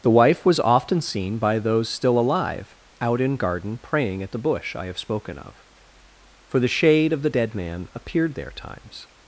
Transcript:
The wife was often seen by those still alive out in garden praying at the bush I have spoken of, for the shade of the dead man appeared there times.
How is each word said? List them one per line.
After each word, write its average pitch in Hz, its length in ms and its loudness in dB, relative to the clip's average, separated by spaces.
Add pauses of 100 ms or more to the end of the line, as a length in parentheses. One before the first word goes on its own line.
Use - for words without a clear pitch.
The 117 100 4
wife 120 340 6
was 180 140 4
often 135 420 2
seen 101 360 -4
by 110 220 0
those 110 280 0
still 123 300 0
alive 127 580 -2 (240)
out 120 220 0
in 131 160 0
garden 90 400 -4
praying 101 460 -4
at 95 80 -10
the 120 80 -8
bush 131 360 -4
I 90 120 -8
have 92 100 -8
spoken 101 400 -8
of, 50 260 -20 (840)
for 131 120 0
the 123 80 2
shade 156 460 4
of 139 80 -4
the 147 80 0
dead 117 260 0
man 87 400 -6
appeared 165 420 -4
there 67 160 -10
times. - 560 -16 (200)